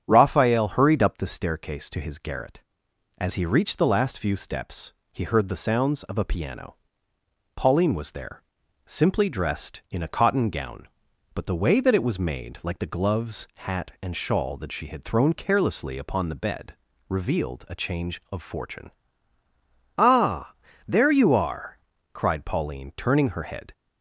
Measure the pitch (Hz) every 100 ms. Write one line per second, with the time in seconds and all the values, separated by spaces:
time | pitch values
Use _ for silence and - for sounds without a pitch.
0 | - 110 139 151 127 117 107 - 143 156
1 | 101 - 92 - 87 80 - 71 - -
2 | 76 69 - 67 - - _ _ _ _
3 | _ _ 95 92 85 123 202 - 147 101
4 | 131 - 104 98 - 65 58 - - _
5 | _ - 87 113 95 92 - 113 139 147
6 | - 101 101 95 71 62 - _ _ _
7 | _ _ _ _ _ - 131 147 180 85
8 | 73 71 64 - _ _ _ _ - -
9 | 175 202 202 110 82 73 - - _ 90
10 | 80 - 117 135 113 80 64 53 - _
11 | _ _ _ - - 85 107 226 262 214
12 | 123 95 87 67 58 60 85 87 82 85
13 | 98 110 117 107 - _ - 92 - -
14 | 92 85 - 104 65 71 76 - - 76
15 | - 113 143 160 - 202 143 - 69 65
16 | - 95 85 71 107 53 - _ _ _
17 | _ 95 92 175 65 64 - - - 87
18 | 87 85 _ 92 - 78 62 - - _
19 | _ _ _ _ _ _ _ _ _ -
20 | 226 254 165 82 - _ _ _ - 190
21 | 285 277 208 117 78 60 - _ _ _
22 | _ - 98 78 - 87 76 69 67 -
23 | 120 143 131 87 76 - - _ _ _